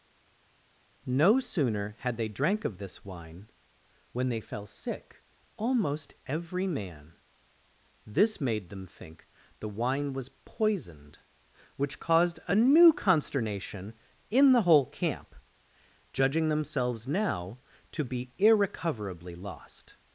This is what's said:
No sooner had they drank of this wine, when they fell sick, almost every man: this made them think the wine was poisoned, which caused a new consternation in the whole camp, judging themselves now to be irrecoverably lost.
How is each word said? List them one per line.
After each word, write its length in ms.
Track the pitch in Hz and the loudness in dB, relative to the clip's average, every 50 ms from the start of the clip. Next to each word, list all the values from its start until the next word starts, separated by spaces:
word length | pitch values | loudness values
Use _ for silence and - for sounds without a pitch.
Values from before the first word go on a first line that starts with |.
| _ _ _ _ _ _ _ _ _ _ _ _ _ _ _ _ _ _ _ _ - | _ _ _ _ _ _ _ _ _ _ _ _ _ _ _ _ _ _ _ _ -4
No 360 | 131 127 135 151 190 240 269 | -2 2 4 4 4 4 2
sooner 540 | - - - 175 139 120 107 104 101 107 110 _ | 0 -2 -2 0 0 0 0 -2 -4 -6 -8 _
had 160 | - 127 117 | -6 -4 -2
they 140 | 107 113 110 | -2 -4 -4
drank 340 | 104 - 135 165 208 214 - | -2 0 0 0 0 0 -2
of 140 | 131 95 | -6 -4
this 260 | 90 101 92 - - - | -4 -10 -10 -10 -12 -10
wine, 460 | 98 92 87 82 80 80 90 104 - _ _ _ _ _ _ _ _ _ _ _ _ _ | -10 -10 -8 -10 -12 -12 -14 -14 -18 _ _ _ _ _ _ _ _ _ _ _ _ _
when 160 | 120 127 127 | -2 -2 -2
they 100 | 120 110 | -2 -4
fell 260 | - - 131 104 104 | -6 -6 -8 -8 -8
sick, 560 | - - - - 247 196 - _ _ - - _ _ _ _ _ _ _ | -10 -14 -8 -6 -6 -6 -6 _ _ -20 -20 _ _ _ _ _ _ _
almost 560 | - 208 247 269 240 190 143 147 156 - - - _ _ | -4 -2 0 2 2 2 0 0 -4 -6 -12 -18 _ _
every 380 | - 139 165 175 165 185 180 190 | -6 -6 -6 -6 -4 -4 -2 -2
man: 500 | 190 165 117 101 90 85 76 73 78 85 _ _ _ _ _ _ _ _ _ _ _ _ _ _ _ _ _ _ | 0 -2 -2 -4 -6 -10 -12 -16 -18 -20 _ _ _ _ _ _ _ _ _ _ _ _ _ _ _ _ _ _
this 320 | 110 104 143 214 220 - - | -4 2 2 2 2 2 -2
made 300 | 147 123 113 107 95 87 | -2 0 0 -2 -4 -6
them 180 | 98 95 95 | -10 -10 -10
think 400 | 90 - - 92 80 80 - _ _ _ _ _ _ _ _ | -12 -12 -14 -14 -14 -14 -16 _ _ _ _ _ _ _ _
the 80 | - | -8
wine 460 | 107 101 101 117 127 131 143 147 143 131 | -8 -4 -2 -2 -2 -2 -2 -4 -4 -4
was 160 | 135 127 - _ _ _ | -6 -8 -10 _ _ _
poisoned, 760 | - - - 220 214 214 175 113 92 78 73 73 73 - - _ _ _ _ _ _ _ - - _ _ | -20 -4 -2 0 0 0 -2 -6 -10 -14 -16 -16 -18 -20 -20 _ _ _ _ _ _ _ -20 -20 _ _
which 240 | - 143 139 - - | -4 -4 -4 -4 -10
caused 400 | - - 165 165 175 175 165 - - | 0 2 4 4 4 2 -2 -8 -4
a 80 | - 185 | 0 2
new 380 | 208 233 262 285 330 349 339 - | 4 4 6 6 8 8 8 6
consternation 1000 | - - - - 254 240 - - 135 113 110 101 98 - - - 95 92 104 110 _ _ _ _ _ _ _ | 6 2 4 4 4 2 0 -2 -2 0 0 -2 -4 -6 -6 -8 -8 -8 -8 -10 _ _ _ _ _ _ _
in 240 | 208 262 285 269 254 | 2 4 6 6 6
the 80 | 240 | 6
whole 260 | 180 175 165 147 131 | 6 6 6 6 6
camp, 500 | - - - 180 165 101 71 71 _ - - - _ _ _ _ _ _ _ _ _ _ _ _ _ | 2 -4 -2 -2 -2 -2 -4 -10 _ -20 -20 -20 _ _ _ _ _ _ _ _ _ _ _ _ _
judging 360 | - - 135 135 139 160 160 156 | -2 0 0 2 2 2 2 2
themselves 580 | 151 151 151 - - 135 123 123 123 110 107 | 0 0 -2 -2 0 0 0 0 -2 -4 -4
now 500 | 123 151 196 214 175 107 90 87 92 117 - _ _ - - _ _ | -2 -2 0 0 0 -2 -2 -4 -8 -10 -12 _ _ -20 -20 _ _
to 140 | - - 139 | -6 -4 -4
be 300 | 120 127 123 123 - _ | -2 -4 -6 -6 -8 _
irrecoverably 1000 | - 190 220 226 208 202 196 - - - 170 135 110 104 98 90 82 87 90 85 | 2 4 6 6 6 2 -2 -2 -4 -2 -2 -2 -2 -4 -6 -6 -6 -8 -10 -8
lost. 600 | 87 95 101 82 - - - - - - - - _ _ _ | -8 -8 -8 -8 -10 -14 -18 -20 -20 -20 -20 -20 _ _ _